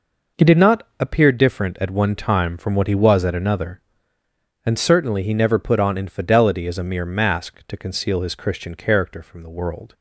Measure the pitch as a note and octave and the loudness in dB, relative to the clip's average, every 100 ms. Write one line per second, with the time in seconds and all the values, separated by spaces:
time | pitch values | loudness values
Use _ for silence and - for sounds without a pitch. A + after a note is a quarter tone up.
0 | _ _ _ - D#3+ E3 G3 A3+ - _ | _ _ _ 2 6 6 6 4 -4 _
1 | - - D3 B2 C3 - G2 - F#2 G2 | -6 2 2 4 0 0 -6 -4 -4 0
2 | G2+ G2+ - G2 F#2+ F2 G#2+ G2+ G2 G2 | 0 -2 0 0 0 -4 -4 -2 0 2
3 | A2 G2+ F2+ F2 G2 G2+ E2+ F2+ _ _ | 4 4 0 -2 -2 -2 -6 -10 _ _
4 | _ _ _ _ _ _ - A2+ - F3 | _ _ _ _ _ _ -4 -2 2 0
5 | C#3+ G2 G2 A2 A2 A2 - A2 G2+ F#2+ | 0 -4 -2 0 0 0 0 0 0 -4
6 | G2 - F2+ A2+ A2 F#2 F2 F2 F2+ F2+ | -8 -8 2 4 4 0 -6 -6 -6 -6
7 | F2 F#2+ G#2+ E2+ - _ - - G2 - | -4 -2 -2 -2 -6 _ -14 -10 -8 -6
8 | - F#2 F2+ - - F#2 F2+ E2+ - G#2 | -4 -4 -4 -6 -6 -6 -10 -8 0 0
9 | F2 - - F2 E2 E2 F2 D#2+ A2+ _ | 0 -10 -18 -20 -14 -8 -6 -8 -16 _